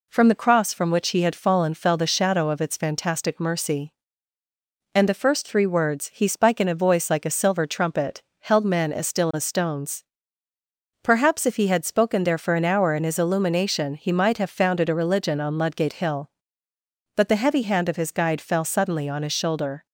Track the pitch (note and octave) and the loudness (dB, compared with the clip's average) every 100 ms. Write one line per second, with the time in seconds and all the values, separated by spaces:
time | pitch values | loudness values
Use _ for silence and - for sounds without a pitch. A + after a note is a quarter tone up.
0 | _ - A#3 G#3+ - A#3+ - - E3+ E3+ | _ 4 6 6 4 4 2 -2 0 0
1 | - F3+ F3 - G3 F#3 D#3+ D#3+ F3+ E3 | 0 0 0 0 0 2 0 0 0 0
2 | D#3+ - F#3+ F#3 D#3 D3+ D#3 - D#3 D3+ | 0 0 0 0 0 -2 -4 -4 -4 -4
3 | F3+ D#3+ E3 - E3 E3 - C#3+ D3 _ | -4 -4 -4 -4 -4 -2 -2 -4 -6 _
4 | _ _ _ _ _ _ _ _ _ G3 | _ _ _ _ _ _ _ _ _ 2
5 | G3 G3 C4 D4 - G#3+ G3 F3 D#3 C#3+ | 2 2 0 0 0 0 2 2 0 -2
6 | - - G3+ - A3 A#3 F#3 E3 F#3 F3 | -8 -2 -2 2 2 2 -2 2 2 2
7 | - D#3 D#3+ - G3 F3+ D#3 - E3+ D#3+ | 2 -2 -2 0 0 0 -4 -2 -2 -2
8 | C#3 - _ _ - A3 G#3 F3 D#3 - | -6 -8 _ _ 0 2 2 0 0 -4
9 | E3 - E3 D#3 - - E3+ D3 C#3+ - | -4 -2 -2 -2 -4 -2 -2 -4 -8 -10
10 | _ _ _ _ _ _ _ _ _ _ | _ _ _ _ _ _ _ _ _ _
11 | - A3+ D4 D#4+ C4 A3+ G3+ F3+ - - | 0 4 2 2 -4 0 0 0 0 0
12 | A3+ G3+ F3 E3 - E3+ E3+ G3 F3+ D#3 | 2 0 0 -2 0 0 2 2 0 0
13 | D#3+ D#3+ E3+ G3 F#3 E3+ G3 - C#3+ D3 | -2 0 0 0 0 0 -2 -2 -4 -4
14 | F#3+ F3+ G3 A#3 F#3+ - F#3 F3+ E3+ D#3+ | -2 0 0 0 -4 0 0 2 0 0
15 | E3+ G3 F#3 D3 D3 D#3 D#3+ D#3 D3+ - | 0 -2 -2 -4 -4 -2 -4 -2 -4 -2
16 | E3+ C#3+ D3 _ _ _ _ _ _ _ | -6 -6 -10 _ _ _ _ _ _ _
17 | _ - G3+ G#3+ C4 D4 G#3 F#3+ F3+ E3+ | _ -2 0 2 2 0 0 0 0 -2
18 | D#3+ - E3 D#3+ - E3+ D#3+ - G3 D#3+ | -4 -2 -2 -2 -2 -2 0 -2 0 -2
19 | C#3+ D3 D3+ - E3+ D#3 C#3+ C#3 _ | -4 -4 -4 -2 -2 -2 -4 -6 _